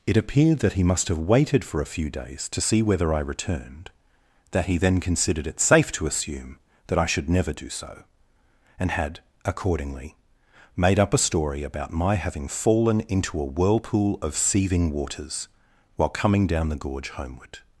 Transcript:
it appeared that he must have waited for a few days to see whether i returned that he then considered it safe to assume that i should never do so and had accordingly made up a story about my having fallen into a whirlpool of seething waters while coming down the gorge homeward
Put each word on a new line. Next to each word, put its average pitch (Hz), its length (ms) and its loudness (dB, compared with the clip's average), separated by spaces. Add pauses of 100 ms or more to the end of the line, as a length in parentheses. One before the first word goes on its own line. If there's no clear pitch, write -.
it 104 100 2
appeared 147 420 4
that 101 140 2
he 98 100 2
must 87 260 2
have 82 100 0
waited 113 440 4
for - 160 -4
a 71 120 -4
few 78 180 -4
days 67 400 -10
to - 120 -6
see 113 200 2
whether 87 320 2
i 78 60 2
returned 69 720 -6 (600)
that 90 140 0
he 92 120 0
then 92 220 4
considered 82 460 -2
it 78 140 -10
safe - 340 4
to 78 140 -4
assume 69 500 -6 (300)
that 85 100 2
i 82 80 4
should 78 240 -2
never 87 240 2
do - 160 -12
so - 340 -14 (760)
and 90 120 0
had 80 280 -4 (260)
accordingly 71 720 -4 (600)
made 95 240 6
up 101 140 4
a 143 60 2
story 73 420 0
about 71 320 -8
my 87 220 2
having 78 320 -6
fallen 113 540 2
into 92 380 -2
a 71 60 -2
whirlpool 101 760 0
of 76 140 -4
seething 90 560 2
waters 73 580 -8 (480)
while 78 120 2
coming 101 380 2
down 80 220 0
the 76 60 -2
gorge 69 340 -8
homeward 64 500 -14 (220)